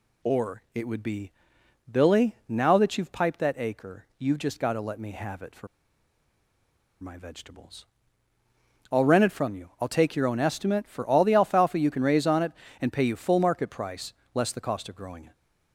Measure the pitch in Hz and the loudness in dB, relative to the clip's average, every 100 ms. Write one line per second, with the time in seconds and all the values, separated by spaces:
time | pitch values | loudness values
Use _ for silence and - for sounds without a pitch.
0 | _ _ 120 131 107 101 _ 117 117 110 | _ _ -2 -2 -2 -10 _ -8 -6 -6
1 | 110 104 98 _ _ _ _ _ - 123 | -6 -8 -10 _ _ _ _ _ -4 4
2 | 156 208 233 - - 113 139 190 208 - | 4 6 2 -4 -6 0 4 4 4 0
3 | 175 - 170 - 151 135 117 107 95 95 | -8 -2 -4 0 -4 -2 -6 -8 -16 -18
4 | _ _ 131 147 151 - 123 113 107 104 | _ _ -2 -2 -4 -2 -4 -2 -6 -8
5 | 107 92 110 95 90 - 104 _ _ _ | -10 -10 -10 -10 -14 -16 -20 _ _ _
6 | _ _ _ _ _ _ _ _ _ _ | _ _ _ _ _ _ _ _ _ _
7 | 92 87 90 82 - 87 82 - _ _ | -16 -14 -16 -16 -20 -20 -20 -20 _ _
8 | _ _ _ _ _ _ _ _ _ 131 | _ _ _ _ _ _ _ _ _ 2
9 | 135 175 208 - 131 95 87 _ 120 - | 6 6 4 0 -6 -6 -14 _ -2 2
10 | 160 151 131 117 151 - 196 202 - - | 2 2 -2 0 -2 0 -2 -2 -4 -10
11 | 120 139 190 214 196 190 180 175 147 139 | 2 4 6 4 4 4 2 2 0 0
12 | 131 151 151 156 165 - - - 123 - | 2 2 2 0 -2 -8 -20 -6 -4 0
13 | 127 110 - 180 180 165 135 - 98 92 | 0 0 2 2 2 0 -6 -6 -10 -10
14 | - _ _ 123 117 - 123 101 - 92 | -16 _ _ -4 -4 -4 -6 -6 -8 -14
15 | 92 87 78 _ _ _ _ | -14 -14 -18 _ _ _ _